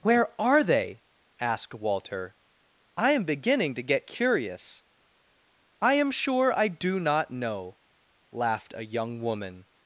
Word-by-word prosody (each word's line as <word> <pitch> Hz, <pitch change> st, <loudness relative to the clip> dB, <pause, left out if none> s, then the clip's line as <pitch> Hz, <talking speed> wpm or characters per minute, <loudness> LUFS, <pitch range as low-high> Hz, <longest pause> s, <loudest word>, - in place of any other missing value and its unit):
"Where 235 Hz, +2 st, +4 dB
are 290 Hz, +5 st, +6 dB
they" -, -, 0 dB, 0.4 s
asked 115 Hz, -2 st, -2 dB
Walter. 100 Hz, -4 st, -5 dB, 0.6 s
"I 255 Hz, +5 st, +5 dB
am 285 Hz, -6 st, +3 dB
beginning 155 Hz, -, +1 dB
to 125 Hz, -, -6 dB
get 135 Hz, +2 st, +1 dB
curious." 245 Hz, +1 st, -1 dB, 1.0 s
"I 250 Hz, -, +6 dB
am 285 Hz, -1 st, +3 dB
sure 260 Hz, -1 st, +3 dB
I 215 Hz, -, +3 dB
do 185 Hz, 0 st, -2 dB
not 155 Hz, -3 st, +1 dB
know," 110 Hz, -7 st, -6 dB, 0.5 s
laughed 115 Hz, -2 st, -2 dB
a 115 Hz, -, -9 dB
young 115 Hz, +1 st, -5 dB
woman. 100 Hz, -5 st, -6 dB
140 Hz, 135 wpm, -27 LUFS, -, 1.0 s, are